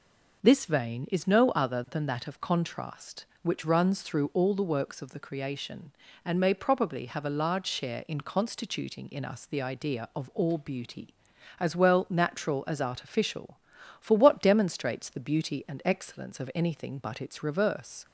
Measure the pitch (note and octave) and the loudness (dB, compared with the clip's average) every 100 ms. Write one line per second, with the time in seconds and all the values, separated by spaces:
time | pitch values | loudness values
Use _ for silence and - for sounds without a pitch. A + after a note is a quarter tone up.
0 | _ _ _ _ G#3+ C#4 - D3 A#2 A#2 | _ _ _ _ 6 6 4 0 0 -6
1 | C#3 F3 - G#3 B3+ - C3 B2 B2 D#3+ | -4 -2 4 6 6 4 0 -2 -4 -4
2 | D3 A#2+ - - - E3+ D#3+ - B2 - | -2 -4 -8 -10 0 0 0 -6 -10 -12
3 | - - - _ E3+ - D#3 E3 F#3 G3 | -18 -18 -20 _ -4 -2 2 4 4 0
4 | - D#3 C#3+ F3+ F#3 G3 F#3+ C#3+ C3+ - | -2 -2 0 2 2 0 0 0 -2 -8
5 | C3+ C#3+ - C3+ C3+ C#3 - - C#3 _ | -14 -14 -10 -8 -6 -6 -10 -12 -14 _
6 | - - F3 F3 F#3 G3 - C4+ G3 C3 | -20 -12 -2 2 4 2 2 2 2 -2
7 | B2 D#3 C#3+ D3 D#3+ F#3+ - - C3 A#2 | -6 -4 -2 0 0 0 -4 -6 -4 -6
8 | - D3+ - F#3 A3+ - A3 - C3+ - | -6 -6 -2 0 0 -6 -8 -6 -8 -10
9 | C3 C#3 B2+ B2 - D3 C3 C3 D3+ B2 | -10 -8 -8 -10 -6 -4 -4 -4 -4 -4
10 | A2+ D3 C3 - E3 E3 D3 C3 A#2+ - | -6 -10 -8 -2 0 0 -4 -8 -8 -12
11 | - _ _ _ - - F3 E3+ F#3 F#3 | -16 _ _ _ -20 -4 -2 4 6 6
12 | - E3+ E3+ - - C#3 - D3 B2+ B2 | 2 0 0 0 -2 -2 -2 -4 -4 -4
13 | - - - - - - _ - - - | -4 -2 -2 -6 -14 -20 _ -20 -20 -20
14 | - A3 C#4 - F#3+ G#3+ F#3 - B2+ A#2 | 2 8 8 8 6 6 4 -2 -4 -4
15 | - C#3 B2+ D#3 - C#3 - C3+ F3 F#3+ | -8 -10 -2 0 0 -6 -6 -4 -2 -2
16 | - - B2+ - C3 - E3+ D3+ B2 C3+ | -4 -12 -14 -10 -6 -2 -2 -2 -8 -6
17 | G#2+ A2+ B2+ - D3+ D3+ G#3 - - - | -8 -8 -10 -6 -4 0 0 0 -10 -18
18 | - | -18